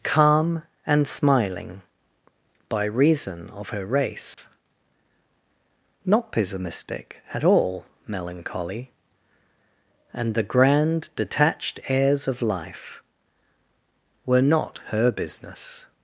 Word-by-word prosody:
Calm 155 +2 +4 0.2
and 150 -1 +3
smiling 105 -11 +1 0.9
by 105 -1 0
reason 110 - +1
of 105 0 -10
her 100 -5 -5
race, 135 +7 -2 1.6
not 220 +4 +2
pessimistic 95 -5 -4
at - - -4
all. 95 0 +3 0.2
Melancholy, 90 +4 -6 1.2
and 115 -2 -3
the 115 - +2
grand 145 +8 +3
detached 150 +2 +1
airs 135 +1 +3
of 130 -1 -2
life 95 -6 -5 1.2
were 125 0 +4
not 155 +4 +2
her 115 +3 +2
business. - - -6
125 Hz, 90 wpm, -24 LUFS, 100-150 Hz, 1.6 s, Calm